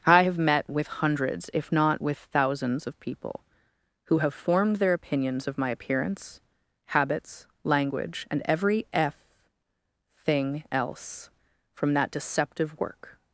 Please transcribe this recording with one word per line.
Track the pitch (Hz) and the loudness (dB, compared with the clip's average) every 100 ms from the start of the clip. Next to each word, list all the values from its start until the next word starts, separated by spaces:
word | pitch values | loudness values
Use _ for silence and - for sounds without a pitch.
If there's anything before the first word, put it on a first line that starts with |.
I | - 175 | 8 6
have | 180 175 | 6 2
met | 160 147 - | 2 2 0
with | 147 151 | -4 -4
hundreds, | - 151 147 131 - - | -2 0 2 0 -2 -4
if | 156 - | -4 0
not | 156 156 151 | 2 4 2
with | 147 143 | -2 -4
thousands | - 147 135 139 127 127 - | -2 0 2 0 -2 -4 -6
of | - | -8
people, | - - - - _ _ _ _ _ _ | -10 -8 -10 -12 _ _ _ _ _ _
who | - 160 | 0 0
have | 147 | 0
formed | - - 175 208 202 | -2 0 2 2 2
their | 196 | 0
opinions | 175 - 143 131 127 139 | 0 -2 -2 -2 -2 -4
of | 135 | -4
my | 131 | -4
appearance, | 117 - 131 160 196 - - _ _ _ _ | -4 -2 -2 -2 -6 -10 -20 _ _ _ _
habits, | - 151 139 151 - - - _ | -2 0 2 -2 -6 -20 -20 _
language, | - 143 139 139 - - - | 0 2 2 -2 -6 -8 -6
and | 151 | -4
every | - 160 202 214 - | 0 0 2 0 -2
f | - 147 - _ _ _ _ _ _ _ _ _ _ | -2 -2 -4 _ _ _ _ _ _ _ _ _ _
thing | - 147 135 143 - | 0 0 0 -4 -4
else | 135 123 - - - - _ _ _ _ | -2 -2 -6 -14 -16 -20 _ _ _ _
from | - 147 | -4 0
that | 143 135 | 2 0
deceptive | 147 - - 147 - 156 156 | -4 -4 -4 -4 -2 -6 -4
work. | - - - - _ | -8 -8 -20 -20 _